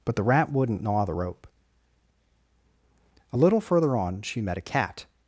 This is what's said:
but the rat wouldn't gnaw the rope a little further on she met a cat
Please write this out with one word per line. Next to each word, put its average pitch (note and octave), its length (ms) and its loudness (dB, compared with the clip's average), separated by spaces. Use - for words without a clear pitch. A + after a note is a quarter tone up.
but A2+ 100 -2
the G#2 80 -2
rat C#3+ 280 2
wouldn't C3 300 0
gnaw G#2 240 0
the E2 100 -2
rope F2+ 360 -6
a A#2+ 60 -2
little F#3 240 4
further E3 360 2
on F#2 260 -2
she A2+ 200 -6
met F#2 160 -2
a F#2+ 40 -8
cat - 440 -4